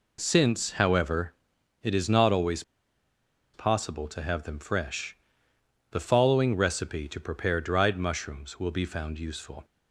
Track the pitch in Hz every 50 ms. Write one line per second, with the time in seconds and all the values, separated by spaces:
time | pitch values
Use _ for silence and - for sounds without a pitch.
0 | _ _ _ - - - - 170 151 120 113 - - - - - 104 92 92 90
1 | 82 76 80 82 85 85 _ _ _ _ _ _ _ _ _ _ - 117 98 98
2 | 87 101 110 113 113 110 101 92 87 87 87 82 - _ _ _ _ _ _ _
3 | _ _ _ _ _ _ _ _ _ _ _ - - 107 110 107 - - 80 -
4 | 76 76 - - 78 80 87 85 82 - 76 73 - - 104 95 78 71 - -
5 | - - - _ _ _ _ _ _ _ _ _ _ _ _ _ _ _ - 87
6 | - - 123 120 127 131 135 131 131 127 110 92 98 90 - - 90 - - 80
7 | 73 71 - 87 - - - - - 95 85 85 76 82 90 92 98 104 101 92
8 | 90 87 82 - - - 73 71 71 - - - 92 87 78 92 90 87 - 85
9 | 78 78 78 76 82 80 78 - - - 69 71 - _ _ _ _ _